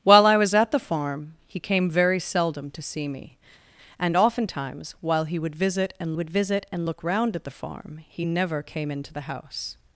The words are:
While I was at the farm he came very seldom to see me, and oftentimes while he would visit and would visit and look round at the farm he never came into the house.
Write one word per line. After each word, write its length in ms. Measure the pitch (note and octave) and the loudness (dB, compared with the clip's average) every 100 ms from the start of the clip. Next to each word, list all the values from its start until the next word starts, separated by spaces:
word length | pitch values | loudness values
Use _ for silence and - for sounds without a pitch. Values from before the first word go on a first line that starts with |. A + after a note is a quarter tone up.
While 220 | - G#3 | 10 8
I 100 | G#3 | 10
was 200 | G#3+ G#3 | 4 4
at 160 | G#3 A#3 | 4 4
the 80 | C#4+ | 0
farm 540 | - D#3+ C#3+ C#3+ D3+ D#3+ | 0 -2 -2 -6 -10 -18
he 140 | _ F3+ | _ -12
came 280 | - F#3+ F3+ | -2 0 2
very 320 | D#3+ F3+ F#3 | 2 2 2
seldom 520 | - F3+ E3+ D3+ C#3+ | -2 0 0 -2 -10
to 100 | D3 | -12
see 260 | - D#3 D3 | -10 -8 -6
me, 300 | C3+ - _ _ - _ _ - - | -8 -12 _ _ -20 _ _ -20 -4
and 160 | F3 | 0
oftentimes 800 | E3+ A3+ B3 A3 D3+ C3+ C#3 D#3+ - | 4 4 2 -4 -4 -8 -8 -14 -8
while 240 | E3 D#3+ | -2 0
he 120 | D#3 E3+ | 0 -4
would 200 | D#3+ D3+ | -4 -2
visit 380 | F#3+ F#3 F#3+ - | -2 0 -4 -4
and 160 | E3 | -4
would 180 | D#3+ E3 | -4 -2
visit 360 | F#3 G3 G3+ - | -2 0 -2 -2
and 160 | F3 E3 | -4 -4
look 160 | D#3+ | -4
round 340 | E3 G3 A#3 F3 | -2 0 0 -4
at 80 | |
the 60 | - | -8
farm 540 | - C#3 D3 - D#3 D#3 | -10 -10 -10 -12 -16 -14
he 180 | - | -6
never 380 | E3 E3+ F3+ D3+ | -2 0 -2 -4
came 280 | C#3+ D#3 D3 | -6 -6 -4
into 240 | C#3+ C#3 | -6 -8
the 80 | D3 | -10
house. 540 | C3+ C3 - - - - _ | -8 -10 -10 -12 -12 -16 _